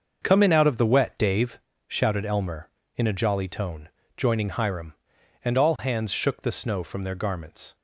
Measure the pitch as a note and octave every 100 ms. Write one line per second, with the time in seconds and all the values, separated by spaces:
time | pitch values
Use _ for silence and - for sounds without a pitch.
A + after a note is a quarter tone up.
0 | _ _ - G3+ G3+ D#3+ D3+ A#2 A2 C3+
1 | B2 - G#2 G2 A#2+ - _ _ _ -
2 | A#2 G2+ G2 G#2 F#2 D#2 - _ _ -
3 | A2+ G2 A2 G2+ F#2 - F#2+ D#2+ D#2 _
4 | _ - B2 A2+ G#2 - G#2+ F2+ D#2+ -
5 | _ _ _ _ B2 B2 D3+ D3+ C3+ A2+
6 | A2+ - - - B2 - A#2 G2+ E2+ G2
7 | F#2+ F#2 G#2 F2+ D#2 - - _